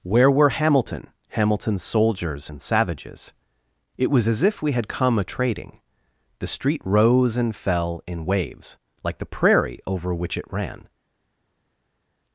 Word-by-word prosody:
Where 120 +9 +5
were 145 +1 +5
Hamilton, 145 -4 0 0.2
Hamilton's 105 -3 0
soldiers 90 -11 0
and 75 -2 -12
savages? - - -1 0.6
It 130 - +1
was 120 -6 +3
as 115 +7 0
if 205 -4 +2
we 150 - +1
had 120 -5 -2
come 125 -4 +1
a 100 - -1
trading. 125 +3 -4 0.6
The - - -5
street 145 +3 -1
rose 115 +5 +4
and 120 -2 0
fell 85 -4 -2
in 85 -2 -7
waves, 95 -1 -3 0.3
like - - -5
the - - -6
prairie - - +2
over 90 -2 -3
which 85 0 -4
it - - -5
ran. - - -6
110 Hz, 145 wpm, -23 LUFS, 90-125 Hz, 0.6 s, Where